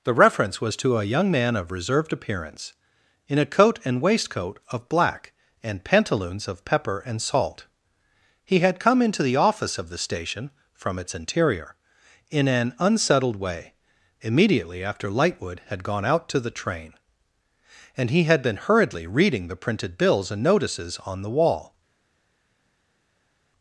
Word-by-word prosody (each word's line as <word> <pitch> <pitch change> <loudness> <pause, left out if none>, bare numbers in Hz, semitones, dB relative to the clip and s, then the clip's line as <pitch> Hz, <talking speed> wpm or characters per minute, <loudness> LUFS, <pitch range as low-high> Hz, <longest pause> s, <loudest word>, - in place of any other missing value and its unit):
The - - 0
reference - - +5
was - - -3
to 130 -3 +1
a 110 - -1
young 175 - +1
man 120 -8 +2
of 95 -6 -5
reserved 130 - -1
appearance, 85 -9 -7 0.5
in 140 - -1
a 150 - +4
coat 205 +8 +5
and 125 -1 -1
waistcoat 210 +6 0
of - - -8
black, - - 0 0.3
and 105 -5 -8
pantaloons 105 - +1
of 100 0 -9
pepper 150 -10 -1
and 115 -1 -7
salt. - - -2 0.8
He 185 - +3
had 185 0 +2
come 245 +2 +5
into 215 -6 0
the 130 -4 +1
office 210 +7 +2
of 90 -4 -9
the 85 0 -11
station, 85 - -5 0.2
from 95 - -6
its 90 0 -8
interior, 95 - -1 0.6
in 145 -2 +2
an 125 -1 +1
unsettled 175 - +3
way, 95 -4 -8 0.5
immediately 110 - +2
after 100 0 -6
Lightwood 105 - -1
had 95 -3 -9
gone 105 -1 -4
out 165 +7 +1
to 140 - 0
the 120 -3 -6
train; 80 -6 -8 1.0
and 125 -2 -2
he 175 +6 +4
had 165 -2 +4
been 120 -6 -1
hurriedly 185 - +2
reading 110 - +1
the 95 -1 -11
printed 100 -6 -6
bills 95 0 +2
and 105 0 -6
notices 165 - +1
on 95 0 -8
the 105 - -8
wall. 155 +6 0
120 Hz, 160 wpm, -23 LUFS, -, 1.0 s, reference